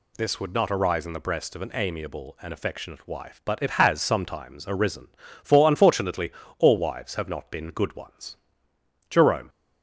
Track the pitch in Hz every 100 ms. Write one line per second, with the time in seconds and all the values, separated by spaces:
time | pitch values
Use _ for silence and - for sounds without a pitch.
0 | _ - 110 - 95 110 101 98 95 85
1 | 82 80 90 82 - 85 92 127 98 82
2 | 76 78 65 - 87 80 104 - - 76
3 | - 76 - - - 104 110 - 131 80
4 | - 107 90 76 64 71 87 98 104 -
5 | - _ - - - 143 151 147 196 -
6 | 95 87 85 - - _ 156 104 82 64
7 | - - 95 80 - 80 80 82 95 -
8 | - _ - - _ _ _ _ _ _
9 | _ 170 147 76 64 _ _ _